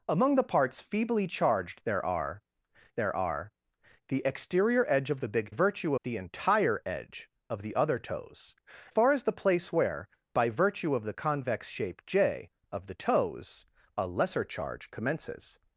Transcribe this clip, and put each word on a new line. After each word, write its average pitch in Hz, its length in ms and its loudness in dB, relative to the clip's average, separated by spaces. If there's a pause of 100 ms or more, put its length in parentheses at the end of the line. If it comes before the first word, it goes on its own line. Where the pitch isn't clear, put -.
Among 226 240 4
the 254 160 2
parts 131 320 2
feebly 214 460 0
charged 110 580 0
there 101 180 0
are 85 380 -2 (560)
there 104 180 0
are: 87 380 -2 (580)
the 135 180 0
exterior 226 600 2
edge 139 220 2
of 135 120 -2
the 120 80 -4
big 107 260 -2
virtue, 160 540 0
the 117 140 -4
entire 131 680 0
edge, - 460 -8 (180)
of 104 140 -8
the 110 120 -6
other 139 220 2
toes, - 580 -10 (320)
far 240 240 4
as 277 120 0
the - 140 0
place 175 320 0
where, 101 380 0 (260)
by 120 140 4
virtue 160 460 0
of 117 80 0
the 107 120 -4
convex 135 540 -2
shape 95 380 -6
j 139 460 0 (180)
of 101 160 -8
the - 80 -10
toes, 98 720 -2 (300)
a 98 100 0
lesser 110 380 0
charge - 480 -8
commences. - 680 -6 (180)